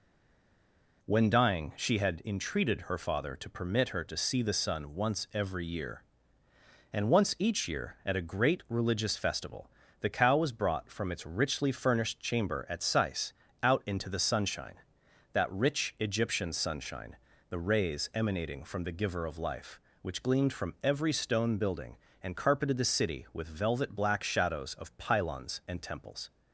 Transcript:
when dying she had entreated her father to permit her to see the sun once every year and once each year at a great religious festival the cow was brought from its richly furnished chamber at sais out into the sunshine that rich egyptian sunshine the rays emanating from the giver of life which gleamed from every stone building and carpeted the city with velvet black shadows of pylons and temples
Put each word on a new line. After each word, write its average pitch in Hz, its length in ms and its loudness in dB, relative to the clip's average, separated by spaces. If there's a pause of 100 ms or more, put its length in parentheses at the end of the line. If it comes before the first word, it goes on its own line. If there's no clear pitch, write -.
(1040)
when 110 240 6
dying 101 460 4
she 113 220 0
had 92 260 0
entreated 107 580 -2
her 90 180 -4
father 73 400 -2
to 87 120 -12
permit 98 400 0
her 85 140 -4
to - 140 -8
see - 240 0
the 107 100 2
sun 78 440 -2
once 104 360 -2
every 92 340 -2
year 76 380 -6 (880)
and 107 180 0
once 190 300 6
each 208 300 0
year 64 340 -6
at 95 140 0
a 85 140 -4
great 127 360 2
religious 117 480 0
festival - 540 -4 (320)
the - 80 0
cow 127 260 4
was 156 160 0
brought 92 400 0
from 95 180 -4
its 85 160 -4
richly 131 460 0
furnished 117 480 0
chamber 98 480 -2
at 87 160 -6
sais - 480 0 (320)
out 131 220 4
into 95 240 -2
the 92 100 -2
sunshine 95 560 0 (560)
that 92 200 2
rich 117 480 0
egyptian 104 520 0
sunshine 67 640 -4 (340)
the 90 100 -2
rays 87 560 2
emanating 85 480 0
from 92 180 -6
the 87 100 -2
giver 87 360 -2
of 78 100 -6
life 76 420 -6 (220)
which - 220 -6
gleamed 131 280 4
from 87 300 -4
every 143 300 0
stone 117 460 0
building 85 400 -2 (240)
and 90 140 -4
carpeted 139 420 2
the 123 60 0
city 82 480 0
with 82 160 -4
velvet 107 460 0
black 104 300 0
shadows 80 500 0
of - 240 -12
pylons 78 680 0
and 87 160 -6
temples - 480 -10 (240)